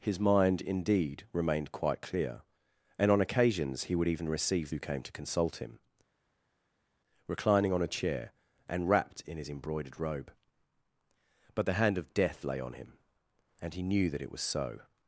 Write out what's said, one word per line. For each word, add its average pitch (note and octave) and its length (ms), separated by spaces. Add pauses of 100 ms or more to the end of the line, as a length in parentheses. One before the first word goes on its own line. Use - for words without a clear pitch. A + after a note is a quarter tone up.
His F#2+ 180
mind G2 440
indeed F2+ 680
remained D#2 400
quite - 300
clear, C2 400 (560)
and G#2 140
on G2+ 100
occasions F#2 640
he - 100
would E2+ 140
even E2 200
receive D#2 440
who D2+ 100
came C#2 240
to - 100
consult - 440
him, A1+ 240 (1500)
reclining G2+ 440
on F2+ 120
a E2 40
chair C#2+ 460 (340)
and F2 220
wrapped - 380
in D#2+ 100
his D2 140
embroidered D2 500
robe. D2+ 320 (1200)
But G2 140
the F#2 80
hand G#2 240
of - 160
death F2 320
lay C2+ 160
on B1+ 120
him, A#1+ 200 (680)
and E2+ 120
he F2+ 100
knew F#2+ 260
that C#2 120
it C#2 100
was - 100
so. A#1+ 380 (280)